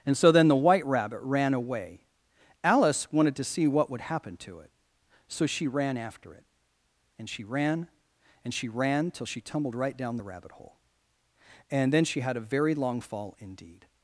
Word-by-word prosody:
And 140 -1 +1
so, 170 - +9
then 165 -1 +8
the 145 - +7
White 175 +5 +5
Rabbit 125 -6 -2
ran 135 +1 +1
away, 125 0 -6 0.6
Alice - - +4
wanted 155 -2 +3
to 135 - -5
see 155 +4 0
what 150 +1 +2
would 125 -3 -9
happen 140 - -7
to - - -16
it: - - -25 0.6
so 160 - -2
she 150 +1 -2
ran 140 -1 -2
after 115 -3 -12
it: - - -27 0.7
and 110 -1 -12
she 120 - -8
ran, 150 +9 -2 0.6
and 120 - -7
she 130 - -4
ran, 135 +8 -1
till 120 - -10
she 115 +2 -8
tumbled 135 +1 -5
right 135 +2 -3
down 120 -2 -6
the 115 - -8
rabbit 90 -3 -16
hole. - - -24 0.9
And 135 -1 +1
then 160 +1 +5
she 150 -3 -2
had 130 0 -3
a 120 - -6
very 145 +8 0
long 125 -4 -3
fall 105 -3 -11
indeed. 90 -2 -20
135 Hz, 190 wpm, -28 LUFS, 120-150 Hz, 0.9 s, so